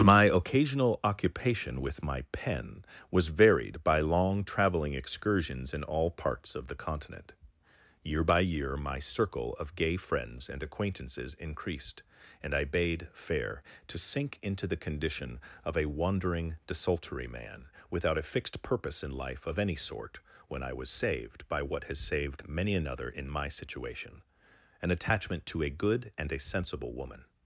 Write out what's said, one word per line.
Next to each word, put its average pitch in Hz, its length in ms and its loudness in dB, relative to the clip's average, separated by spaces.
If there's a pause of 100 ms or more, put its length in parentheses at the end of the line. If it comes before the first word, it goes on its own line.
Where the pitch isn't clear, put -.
My 101 200 12
occasional 127 800 4
occupation 104 760 0
with 69 220 -4
my 67 200 -2 (100)
pen - 540 -6 (260)
was 90 160 4
varied 78 560 6
by 78 160 6
long 92 440 4
traveling 85 520 2
excursions 69 800 -2
in 73 80 -4
all 80 260 0
parts - 460 -4
of 65 140 -8
the 69 120 -10
Continent; - 520 -8 (680)
year 78 220 0
by 85 160 6
year 76 380 0
my 71 200 -4
circle 67 600 -2
of 76 160 -8
gay 82 220 0
friends 60 520 -4
and 69 140 -8
acquaintances 65 720 -6
increased, 78 680 -8 (400)
and 73 140 -4
I 71 80 2
bade 85 500 0
fair 58 480 -4 (240)
to - 140 -8
sink - 420 0
into 98 240 -2
the 85 180 -2
condition 73 560 -4 (240)
of 80 140 -2
a 78 80 2
wandering 85 720 0 (100)
desultory 82 640 -2
man, 58 400 -12 (240)
without 85 260 2
a 78 80 -2
fixed - 380 -4
purpose - 400 -2
in 71 80 -6
life 65 340 -6
of 82 140 -2
any 101 160 0
sort, - 440 -8 (280)
when 67 160 -6
I 64 100 -6
was 64 160 -6
saved 67 580 -2
by 76 140 -2
what 71 220 -2
has - 160 -2
saved 71 480 0
many 92 260 0
another 65 340 -2
in 67 220 -8
my 71 200 -4
situation - 760 -8 (580)
an 90 80 0
attachment 90 560 0
to - 160 -2
a 73 80 2
good 104 480 0
and 71 140 -4
a 69 80 -4
sensible 67 520 -4
woman. 64 340 -10 (200)